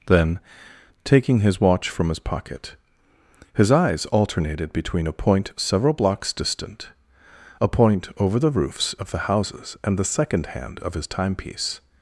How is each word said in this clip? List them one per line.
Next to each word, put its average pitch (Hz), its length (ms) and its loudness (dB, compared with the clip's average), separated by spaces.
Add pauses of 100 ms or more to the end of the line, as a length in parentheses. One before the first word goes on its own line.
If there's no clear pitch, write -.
Then, 85 320 4 (640)
taking 131 360 4
his 101 220 2
watch 90 280 4
from - 200 0
his 80 100 -2
pocket, - 560 -10 (760)
his 104 180 4
eyes 135 360 2
alternated 80 680 0
between 82 340 -2
a 78 60 -4
point 98 440 0
several 120 360 0
blocks 98 400 -2
distant - 560 -8 (720)
a 104 60 4
point 107 500 4
over 101 200 0
the 151 140 2
roofs - 420 -2
of - 180 -10
the - 80 -4
houses - 640 -4
and 98 140 0
the 98 60 0
second 92 440 -2
hand - 320 -12
of 90 140 -8
his 80 140 -6
timepiece. - 720 -6 (220)